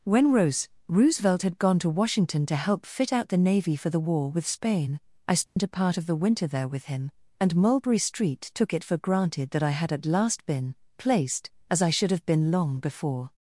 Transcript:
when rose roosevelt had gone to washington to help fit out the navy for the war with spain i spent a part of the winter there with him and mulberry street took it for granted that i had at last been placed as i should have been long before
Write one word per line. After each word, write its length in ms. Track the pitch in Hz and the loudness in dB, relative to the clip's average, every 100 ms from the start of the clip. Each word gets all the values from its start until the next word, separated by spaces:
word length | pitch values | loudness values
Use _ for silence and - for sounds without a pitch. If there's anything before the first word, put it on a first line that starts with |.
when 280 | - 226 285 | 2 4 4
rose 360 | 254 165 135 - - - | 4 4 0 -6 -14 0
roosevelt 560 | 175 285 - 196 180 | 4 4 4 2 2
had 160 | 190 175 | -2 0
gone 200 | 190 180 | 2 2
to 100 | 170 | 2
washington 560 | 156 220 - 170 151 147 | 0 0 0 0 0 -2
to 100 | 147 | -2
help 300 | 143 202 - | 0 -2 -4
fit 260 | - 262 | -6 -2
out 160 | 247 - | -2 0
the 80 | 180 | 2
navy 400 | 185 202 170 147 | 2 2 0 -2
for 140 | 165 | -2
the 100 | 165 | -2
war 320 | 160 165 139 | 0 -2 -2
with 160 | 156 - | -4 -6
spain 540 | - 226 196 139 143 _ - - | -6 -2 -2 -2 -6 _ -14 -2
i 60 | |
spent 300 | 180 - - | -2 -2 -4
a 40 | 196 | -4
part 300 | 180 185 175 | -2 -2 -2
of 80 | 165 | -2
the 80 | |
winter 320 | 156 196 226 156 | 0 0 0 -2
there 220 | 139 131 | -2 -4
with 160 | 135 | -6
him 260 | - 135 139 - - _ | -6 -6 -6 -12 -20 _
and 160 | 185 165 | 0 4
mulberry 420 | 208 262 254 220 | 4 2 2 0
street 540 | - - 196 131 - | -2 -2 -2 -2 -10
took 180 | - 220 | -2 -2
it 120 | 165 | -2
for 120 | - 165 | -2 -4
granted 540 | - 190 185 143 135 | 0 0 0 -2 -4
that 140 | 156 | 0
i 80 | 151 | 0
had 200 | 143 165 | 0 -2
at 140 | 147 156 | -2 0
last 400 | 180 226 - - | 0 0 -2 -4
been 300 | 139 127 - - - | -4 -4 -10 -20 -6
placed 520 | 254 240 131 - - - - | 0 0 0 -6 -10 -20 -4
as 140 | 175 | 0
i 80 | 175 | 2
should 220 | 151 190 | 2 0
have 120 | 185 - | 0 2
been 260 | 160 156 | 2 2
long 260 | 180 156 135 | 0 0 -2
before 540 | 147 - 156 127 127 _ _ | -6 -4 -6 -4 -8 _ _